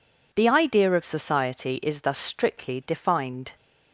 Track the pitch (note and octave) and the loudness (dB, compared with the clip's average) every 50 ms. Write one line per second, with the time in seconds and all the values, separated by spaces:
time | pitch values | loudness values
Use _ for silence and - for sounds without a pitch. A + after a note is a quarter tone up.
0 | _ _ _ _ _ _ _ G#3 A3 A#3 B3+ D4+ E4 C4+ - G#3 G3 F#3 F3+ F3 | _ _ _ _ _ _ _ 2 4 4 4 4 2 4 4 4 4 4 2 0
1 | - - - D3+ - - D#3 C#3 C3 B2+ C3 - - C3 C3 - - D3+ D3 D3 | 0 -2 -4 -4 -2 0 0 0 0 0 -4 -4 -4 -4 -4 -2 -4 -4 -6 -2
2 | - C#3+ C#3 - - - - - - G#3 - - - - B2+ C3 - - D#3+ - | -2 -2 -2 0 -4 -4 -2 0 -2 -2 -2 -4 -8 -6 -6 -6 -4 -6 -6 -2
3 | - F#3 F3 D#3 C3+ C3 B2+ B2+ C3 - - _ _ _ _ _ _ _ | 0 0 0 0 -2 -6 -8 -10 -12 -14 -16 _ _ _ _ _ _ _